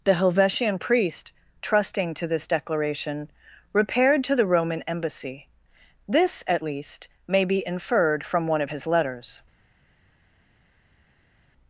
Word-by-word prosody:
The 195 -1 +4
Helvetian 195 +3 +2
priest, 210 -7 0 0.3
trusting 195 -5 +1
to 170 +3 -3
this 160 -2 0
declaration, 150 -2 -3 0.4
repaired 255 +7 +4
to 275 +1 +1
the 235 - +4
Roman 165 -3 +1
embassy. 155 -5 -5 0.6
This, 345 - +3
at 170 -3 0
least, 145 -2 -6 0.2
may 195 +1 +3
be 195 +1 -1
inferred 175 -4 +1
from 170 -2 -2
one 155 -1 +1
of 145 0 -3
his 150 +1 -7
letters. 135 -8 -1
170 Hz, 120 wpm, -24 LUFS, 155-195 Hz, 0.6 s, The